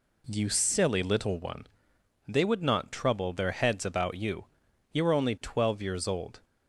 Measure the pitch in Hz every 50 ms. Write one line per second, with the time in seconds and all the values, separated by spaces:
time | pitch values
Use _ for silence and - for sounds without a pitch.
0 | _ _ _ _ _ - 104 104 104 101 - - - - - 208 190 147 107 92
1 | 92 92 104 107 - 107 92 85 87 87 - - - - _ _ _ _ _ _
2 | _ _ _ _ _ - 107 135 170 202 226 190 175 139 113 90 - - - -
3 | - 131 117 98 92 90 87 90 95 92 - - - 120 110 95 - 98 85 95
4 | 90 90 - 92 107 107 95 - - _ _ _ _ _ _ _ _ _ - 147
5 | 165 170 160 143 135 123 110 - - - - 120 117 113 107 101 104 95 92 90
6 | 87 104 95 87 - - - - _ _ _ _ _